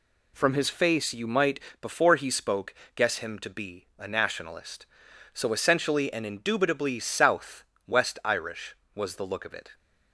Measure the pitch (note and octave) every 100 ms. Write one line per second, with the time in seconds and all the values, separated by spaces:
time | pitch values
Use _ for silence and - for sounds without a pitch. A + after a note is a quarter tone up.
0 | _ _ _ - C#3 C3+ C3+ - F3 D#3+
1 | - A#2 A2+ B2 C#3+ C3+ - - A2+ -
2 | E3+ D#3 C3 - - G2 F#2+ - - -
3 | A#2+ - A2+ G#2+ G#2+ F#2+ G2 F2 _ -
4 | G2 A2 G#2 - E2 E2+ - - - _
5 | - - - - A#2 A2 - E3+ - D3+
6 | C#3 A2+ A2 G2+ F3+ G#3+ F3+ C#3+ C#3+ A#2+
7 | - - C#3+ F#2+ - - _ _ - A#2+
8 | A#2+ - G#2+ G2+ E2+ E2+ - - _ -
9 | G2 - F#2+ F#2 - - - - _ _
10 | _